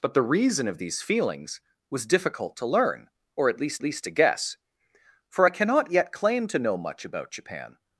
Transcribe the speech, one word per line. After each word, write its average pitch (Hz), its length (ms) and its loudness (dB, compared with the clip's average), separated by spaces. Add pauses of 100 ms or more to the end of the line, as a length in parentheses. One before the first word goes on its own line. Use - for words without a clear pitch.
But 135 140 -2
the 139 80 6
reason 160 440 2
of 90 120 -4
these 85 220 -6
feelings 95 600 -2 (280)
was 123 160 -6
difficult - 520 -2
to 123 80 -6
learn, 120 440 0 (260)
or 135 140 2
at 117 100 -2
least 139 240 -4
least 147 240 -6
to - 60 -8
guess; - 440 2 (720)
for - 180 4
I 175 60 8
cannot 208 400 2
yet 175 220 2
claim 233 380 0
to 165 100 0
know 110 180 0
much 80 280 -8
about 82 260 -8
Japan 64 480 -14 (200)